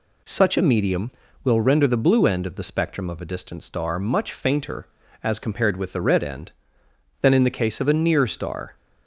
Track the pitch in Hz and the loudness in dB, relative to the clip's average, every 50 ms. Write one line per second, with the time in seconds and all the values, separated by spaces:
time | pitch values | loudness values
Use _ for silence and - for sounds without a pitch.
0 | _ _ _ _ _ - - - 196 180 - 269 220 151 120 110 98 95 92 90 | _ _ _ _ _ -8 2 2 2 2 4 2 4 4 4 2 2 0 0 -2
1 | 104 127 _ _ _ _ _ - - 131 117 113 107 127 143 156 147 127 120 117 | -4 -6 _ _ _ _ _ -4 0 0 2 2 4 2 4 4 4 2 2 2
2 | 113 160 214 247 180 113 92 90 90 92 90 92 90 - - 95 87 - - - | 2 2 2 4 4 2 2 0 -2 -4 -6 -6 -10 -4 -2 -4 -4 -2 -4 -6
3 | 95 87 85 82 87 80 90 90 - - 87 82 - - - 90 82 82 85 92 | -6 -6 -6 -8 -8 -8 -8 -8 -8 -10 -12 -12 -12 -8 -6 -4 -4 -2 -4 -2
4 | 98 107 139 196 - - - - - 131 139 147 135 - 64 - - _ _ _ | -2 -2 -2 -2 -2 -4 -12 -4 -2 0 0 0 -2 -4 -10 -10 -10 _ _ _
5 | _ _ - _ - 117 110 - - 113 98 - 117 107 92 92 95 90 - 90 | _ _ -20 _ -4 -2 -2 -2 -4 -6 -2 0 0 0 0 0 -6 -4 -4 -2
6 | 87 120 170 156 92 71 67 67 82 - _ _ _ _ _ _ _ _ _ _ | 0 2 2 2 0 -4 -8 -10 -12 -16 _ _ _ _ _ _ _ _ _ _
7 | _ _ _ _ - 135 135 135 127 123 - - 120 110 - - 135 135 151 156 | _ _ _ _ 2 4 4 6 4 2 2 0 -2 -2 0 0 0 0 2 2
8 | 160 165 160 147 131 110 - - - 69 - - - - - _ _ _ _ _ | 2 2 2 2 2 0 -2 -6 -6 -6 -6 -8 -10 -12 -16 _ _ _ _ _
9 | _ | _